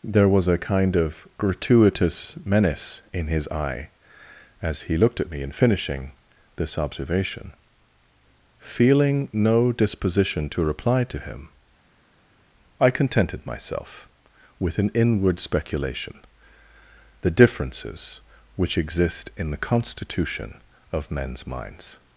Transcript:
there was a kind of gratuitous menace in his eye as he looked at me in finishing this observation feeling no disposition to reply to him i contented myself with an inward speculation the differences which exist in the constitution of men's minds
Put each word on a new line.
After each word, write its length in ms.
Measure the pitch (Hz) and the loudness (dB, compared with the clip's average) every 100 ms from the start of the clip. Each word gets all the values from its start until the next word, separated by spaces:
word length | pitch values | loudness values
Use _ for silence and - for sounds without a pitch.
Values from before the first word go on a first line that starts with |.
there 260 | 101 104 101 | 2 4 6
was 180 | 98 90 | 4 4
a 100 | 87 | 0
kind 380 | - 95 95 | 0 2 2
of 320 | 87 80 - - - | 2 0 -4 -20 -2
gratuitous 960 | 104 92 - 120 104 - 87 - - - | -2 -2 4 8 8 6 0 0 -8 -10
menace 600 | 98 104 95 73 - - _ | 0 2 2 0 -4 -6 _
in 140 | 90 80 | -6 -2
his 200 | 80 73 | -2 -2
eye 420 | 78 73 62 76 _ _ - - - - _ | -4 -4 -6 -12 _ _ -20 -20 -20 -20 _
as 240 | 85 76 | -6 -4
he 140 | - 82 | -2 2
looked 240 | 76 - | 2 2
at 100 | - | -6
me 140 | 76 | -6
in 80 | 69 | -8
finishing 640 | - 123 98 - 67 67 - _ _ _ - | 2 2 2 -2 -6 -8 -16 _ _ _ -6
this 200 | 80 - | -4 -2
observation 760 | 73 - 69 90 95 - - - _ _ _ _ _ _ _ _ _ _ | -4 -4 -2 -2 -2 -8 -14 -20 _ _ _ _ _ _ _ _ _ _
feeling 720 | - - 123 139 143 143 139 | -12 2 4 6 4 0 -2
no 400 | 107 110 113 123 | 2 4 4 2
disposition 760 | 117 104 - 98 90 95 - 76 | 2 0 0 -2 0 0 -2 -4
to 160 | - 78 | -2 -2
reply 400 | 76 117 127 120 | 0 0 0 -2
to 120 | 71 | -6
him 300 | - 60 65 _ _ _ _ _ _ _ _ _ _ _ _ _ | -10 -14 -16 _ _ _ _ _ _ _ _ _ _ _ _ _
i 80 | 127 | 2
contented 560 | - 135 - 87 - | 4 0 2 0 -4
myself 640 | - 58 - - - - - _ _ _ _ _ | -10 -6 -4 -6 -8 -18 -20 _ _ _ _ _
with 200 | 87 - | -2 0
an 100 | 101 | 0
inward 440 | 117 117 107 95 87 | 2 2 4 2 0
speculation 800 | - 82 - 76 67 64 - - - _ _ _ _ - - - - _ | -2 -2 -2 -4 -4 -6 -12 -14 -20 _ _ _ _ -20 -20 -20 -20 _
the 100 | 92 | -2
differences 880 | 82 120 - 67 - 57 - - - _ - _ | 6 6 6 -8 -8 -10 -10 -12 -12 _ -20 _
which 220 | - 85 - | -4 -2 0
exist 520 | 76 85 87 - - - | -2 0 0 0 -8 -8
in 140 | 80 | -6
the 120 | 73 | -6
constitution 1000 | - 120 - - - - 82 - 53 - _ _ _ | 0 0 0 -8 -6 -4 -4 -4 -10 -16 _ _ _
of 200 | 80 - | -6 -4
men's 340 | 73 67 62 | -6 -6 -8
minds 540 | - 64 50 - - - _ | -8 -10 -10 -12 -12 -12 _